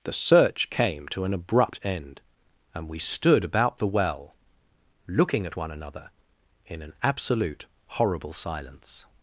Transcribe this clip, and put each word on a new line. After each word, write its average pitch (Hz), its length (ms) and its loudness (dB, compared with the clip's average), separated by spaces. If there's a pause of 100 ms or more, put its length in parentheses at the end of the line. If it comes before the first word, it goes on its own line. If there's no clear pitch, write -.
The - 100 -6
search - 560 4
came 78 400 -2
to 95 160 -4
an 98 80 0
abrupt 98 500 2
end, 78 380 -6 (520)
and 82 160 -6
we 80 100 -8
stood 139 440 2
about 113 340 0
the 107 100 0
well, 85 480 -2 (720)
looking 98 380 0
at 85 140 -8
one 80 140 -6
another, 76 400 -12 (560)
in 80 160 -10
an 76 100 -14 (100)
absolute, 113 640 0 (200)
horrible 82 460 0
silence. 71 720 -10 (180)